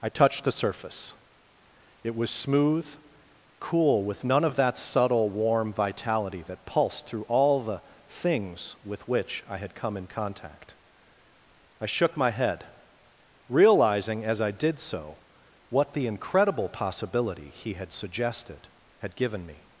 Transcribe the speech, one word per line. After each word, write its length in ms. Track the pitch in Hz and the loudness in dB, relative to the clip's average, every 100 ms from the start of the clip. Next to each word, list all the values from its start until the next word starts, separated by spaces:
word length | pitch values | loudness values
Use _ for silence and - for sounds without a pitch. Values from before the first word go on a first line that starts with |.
I 80 | 110 | -6
touched 360 | - 139 - | 4 4 4
the 60 | - | -2
surface. 600 | - 107 - 90 - - - _ _ _ _ _ _ - _ | 0 -2 -2 -10 -10 -10 -14 _ _ _ _ _ _ -20 _
It 120 | 117 | -6
was 160 | 117 117 | -2 -2
smooth, 560 | - - 139 147 156 165 - - - - _ _ _ | -2 2 4 4 2 -4 -18 -20 -20 -20 _ _ _
cool 440 | - 165 156 113 | -2 2 4 4
with 200 | 101 - | 2 -4
none 200 | 127 135 | 2 4
of 120 | 160 | 4
that 240 | 135 127 - | 2 2 0
subtle, 500 | - 135 123 120 107 | 0 2 4 4 2
warm 420 | 101 110 113 110 | 2 2 2 0
vitality 720 | 101 101 - 120 110 101 90 82 | 0 -2 -2 -2 -2 -2 -8 -10
that 180 | 90 | -12
pulsed 420 | - 160 123 - - | -2 0 0 -2 -8
through 160 | 113 | -8
all 380 | 104 120 143 139 | 0 2 4 2
the 200 | 110 92 - - - | 0 -8 -10 -20 -20
Things 600 | - 175 143 98 85 - - | -4 -2 0 -2 -8 -12 -12
with 240 | 101 104 - | -10 -10 -2
which 380 | 123 95 - - | -2 0 -8 -8
I 80 | |
had 180 | 95 101 | -8 -8
come 220 | - 113 | -6 -6
in 100 | 101 | -6
contact. 680 | 92 - 104 98 78 73 - - _ _ _ _ _ _ _ _ _ _ | -8 -6 -6 -6 -16 -18 -20 -20 _ _ _ _ _ _ _ _ _ _
I 60 | |
shook 320 | 107 - 165 156 | -6 0 0 2
my 140 | 127 | 0
head, 340 | 107 120 85 - - - _ _ _ _ _ - | 2 -2 -2 -10 -20 -20 _ _ _ _ _ -2
realizing 760 | 131 208 190 113 104 98 110 | 6 8 8 6 4 0 -4
as 160 | 110 110 | -2 0
I 100 | 107 | 0
did 280 | 101 156 151 | 2 -2 -2
so 360 | - 90 78 - _ _ _ _ _ | -6 -8 -8 -16 _ _ _ _ _
what 240 | 127 147 | 0 0
the 140 | 151 120 | 0 -2
incredible 600 | 101 - 185 202 139 92 | -4 0 2 2 0 -4
possibility 800 | - 101 - 101 120 117 87 71 | -4 -4 -4 -2 -2 -2 -6 -14
he 220 | - 113 | -10 -8
had 180 | 90 95 | -8 -8
suggested 760 | - 98 101 117 117 - 78 - _ _ _ | -8 -8 -4 -4 -4 -14 -18 -20 _ _ _
had 180 | 101 | -12
given 300 | - 127 104 | -4 -4 -2
me. 240 | 85 76 - _ | -10 -16 -20 _